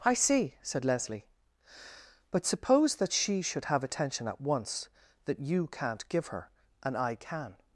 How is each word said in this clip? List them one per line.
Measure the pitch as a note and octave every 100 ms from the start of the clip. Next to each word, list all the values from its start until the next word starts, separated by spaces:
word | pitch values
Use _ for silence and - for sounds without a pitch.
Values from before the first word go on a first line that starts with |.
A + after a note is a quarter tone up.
"I | B3
see," | B3 - C#4 D3 -
said | - C#3
Leslie. | B2+ B2 - G#2+ - _ _ _ _ - - - - _ _
"But | F3+
suppose | - F#3+ - C4+ D#4
that | - F#3+
she | - - G3
should | E3 -
have | - C#3+
attention | C3 - C#3+ - A2+
at | -
once, | C#3 C#3 G#2+ - - _ _ _
that | - G2+
you | C#3 F3+ E3
can't | - B2+ A2 -
give | E3+ -
her, | F#2+ - _ _ _
and | C3+ B2+
I | B2
can?" | A#2 - D#3+ B2 F#2 _